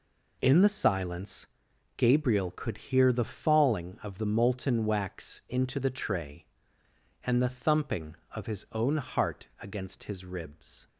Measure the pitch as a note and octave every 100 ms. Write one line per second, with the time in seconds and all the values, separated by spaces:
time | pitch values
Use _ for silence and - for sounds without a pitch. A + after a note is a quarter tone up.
0 | _ _ _ _ C3 D#3 G3+ - A2+ F#2+
1 | F2+ F2 G2 - - _ _ _ _ -
2 | A#2+ D3 C3 G#2 F2+ - - G2 - B2+
3 | C3 B2 A2+ - D#3+ D#3 C#3+ F#2+ F2 G2+
4 | G#2 F#2+ G#2 G#2+ A#2+ B2+ C#3 A#2 G#2+ G#2
5 | G2 - - - _ B2+ B2+ C#3 B2+ B2+
6 | - F#2 D2 D2 _ _ _ _ _ _
7 | _ _ - B2 B2 B2+ - D3+ C#3+ F2+
8 | D#2 - _ - G2+ G#2+ - A2+ B2 D3+
9 | - - F#2 - - _ G#2 G2+ F#2+ -
10 | - F#2+ F2+ F2+ D#2 D2 - - -